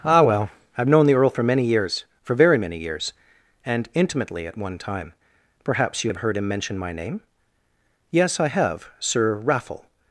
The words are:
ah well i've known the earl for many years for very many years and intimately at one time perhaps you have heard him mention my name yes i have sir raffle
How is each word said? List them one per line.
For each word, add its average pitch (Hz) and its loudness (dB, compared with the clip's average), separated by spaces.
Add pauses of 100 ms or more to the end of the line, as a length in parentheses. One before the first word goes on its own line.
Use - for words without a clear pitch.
ah 160 6
well 104 2 (300)
i've 123 0
known 151 6
the 143 6
earl 131 4
for 123 -2
many 127 2
years 110 0 (180)
for - -4
very 151 6
many 85 -4
years 80 -8 (500)
and 117 -4
intimately 113 -2
at 87 -12
one 92 -8
time 90 -8 (500)
perhaps - -2
you 117 -2
have 101 -4
heard 110 -2
him 101 -4
mention 101 -6
my 87 -6
name 95 -8 (920)
yes 175 0
i 156 0
have 127 -2 (100)
sir 110 0
raffle 117 -4 (220)